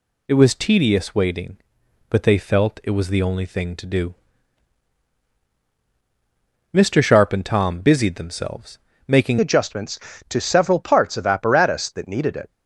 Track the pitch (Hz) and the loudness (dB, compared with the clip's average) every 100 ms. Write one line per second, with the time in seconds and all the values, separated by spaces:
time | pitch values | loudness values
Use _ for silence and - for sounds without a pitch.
0 | _ _ - 139 131 - - 214 123 98 | _ _ -2 4 4 2 0 2 2 0
1 | - 107 92 85 90 98 _ _ _ _ | -2 -2 -2 -4 -12 -16 _ _ _ _
2 | _ 110 - 101 - 101 107 - - 101 | _ 0 2 0 0 0 0 -4 -6 -4
3 | 92 98 92 92 92 95 87 90 92 92 | -2 -2 -2 -4 -6 -6 -8 -10 -6 -6
4 | 87 - _ _ _ _ _ _ _ _ | -6 -10 _ _ _ _ _ _ _ _
5 | _ _ _ _ _ _ _ _ _ _ | _ _ _ _ _ _ _ _ _ _
6 | _ _ _ _ _ _ _ 175 202 160 | _ _ _ _ _ _ _ 2 4 2
7 | 135 127 202 98 - 107 92 87 107 147 | 6 6 6 0 -2 -2 -2 0 0 2
8 | 104 85 85 - - - - - _ _ | 0 -4 -12 -10 -10 -12 -18 -20 _ _
9 | - 135 - 120 202 151 - 104 104 - | 0 0 2 -2 0 0 -2 -10 -12 -14
10 | - - _ 123 - 175 180 180 - 277 | -18 -20 _ -6 0 0 2 -2 2 2
11 | 104 - 98 95 113 139 170 80 - - | 2 -4 -2 0 2 2 2 -2 -8 -10
12 | 85 104 147 73 - _ | -8 -6 -4 -6 -14 _